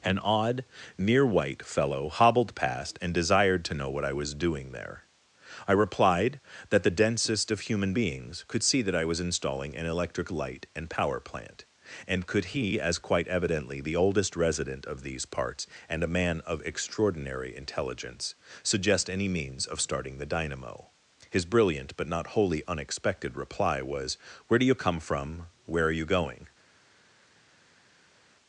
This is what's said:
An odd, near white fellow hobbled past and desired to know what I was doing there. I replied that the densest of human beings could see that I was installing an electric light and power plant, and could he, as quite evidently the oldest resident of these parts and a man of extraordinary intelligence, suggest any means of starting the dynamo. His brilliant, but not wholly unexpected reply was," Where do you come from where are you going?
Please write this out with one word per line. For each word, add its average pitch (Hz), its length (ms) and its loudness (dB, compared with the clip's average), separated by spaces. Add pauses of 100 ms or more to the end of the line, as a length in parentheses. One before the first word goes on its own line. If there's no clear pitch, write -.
An 95 140 2
odd, 113 480 2 (320)
near 113 260 4
white 78 380 2
fellow 71 480 0
hobbled 117 460 6
past 65 460 -4
and 87 120 -2
desired 92 520 4
to - 100 -2
know 69 140 -2
what 71 160 -2
I 69 80 -2
was 71 200 -4
doing 73 380 -2
there. 50 340 -12 (640)
I 101 60 4
replied 101 640 4 (300)
that 101 120 6
the 101 100 4
densest 110 600 2
of 104 100 -2
human 98 320 0
beings 71 560 -2
could 117 160 -2
see - 200 4
that 95 120 0
I 82 80 2
was 82 160 0
installing 73 560 -2
an 82 120 -4
electric 85 440 -2
light 67 420 -6
and 80 160 -8
power 71 300 -2
plant, - 460 -14 (420)
and 92 200 -2
could 101 180 2
he, 104 340 -2
as 85 180 0
quite 87 300 0
evidently 78 540 0
the 78 160 -2
oldest 95 400 2
resident 73 480 -2
of 67 180 -10
these 67 220 -8
parts - 420 -6 (220)
and 82 140 -2
a 82 100 -2
man 87 280 2
of 80 200 -4
extraordinary 69 960 -2
intelligence, 64 800 -8 (280)
suggest 98 460 2
any 98 180 -2
means 69 400 -4
of 78 140 -6
starting 67 360 -4
the 71 80 -8
dynamo. 69 680 -6 (380)
His 92 160 0
brilliant, 85 520 4
but 73 100 -4
not 85 220 -4
wholly 90 400 2
unexpected 73 680 -4
reply 69 460 -2
was," 67 360 -6 (300)
Where 117 120 6
do 127 60 6
you 127 100 6
come 85 260 0
from 80 460 -4 (180)
where 80 200 2
are 80 120 2
you 80 100 -2
going? 80 420 0 (2000)